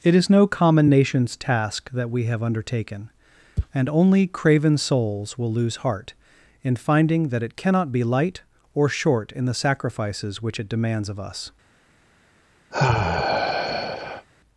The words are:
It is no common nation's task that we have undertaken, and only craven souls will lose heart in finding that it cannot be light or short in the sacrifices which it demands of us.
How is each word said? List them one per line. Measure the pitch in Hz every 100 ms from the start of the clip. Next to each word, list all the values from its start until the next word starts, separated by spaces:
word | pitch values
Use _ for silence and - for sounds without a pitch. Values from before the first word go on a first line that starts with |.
It | 170
is | 180 175
no | 202 202
common | - 170 156 147
nation's | 139 135 135 120 -
task | - 117 107 - -
that | 123 120
we | 123
have | 117 113
undertaken, | 117 113 - 120 104 101 110 _ _ _ _ - -
and | 139 131
only | 156 185 196 190
craven | - 160 151 151 147
souls | - 135 110 101 104 -
will | 120
lose | 110 117 -
heart | 135 98 - - _ _ _ _
in | 135 120
finding | - 151 156 165 156
that | 120
it | 117 -
cannot | 190 185 147
be | 123 117
light | 127 175 - _ _ _
or | 143 143
short | - 165 120 101
in | -
the | 127
sacrifices | 117 143 135 127 - 104 101 107 98
which | 113 -
it | 101
demands | 113 113 110 101
of | 101
us. | 98 - - _ _ _ _ _ _ _ _ _ _ _ _ - 135 110 87 85 - 80 - - - - - - - - _ _ _